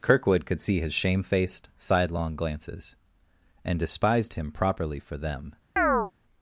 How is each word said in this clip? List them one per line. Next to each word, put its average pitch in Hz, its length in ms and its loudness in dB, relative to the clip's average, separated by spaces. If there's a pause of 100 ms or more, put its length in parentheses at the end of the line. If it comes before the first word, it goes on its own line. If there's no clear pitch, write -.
Kirkwood 98 460 4
could 85 160 -2
see 95 160 2
his 80 160 -2
shamefaced, 92 800 0
sidelong 82 580 0
glances; 78 640 -6 (720)
and 87 120 0
despised 110 540 0
him 78 180 -6
properly 85 480 -2
for 73 200 -10
them. 73 360 -6 (880)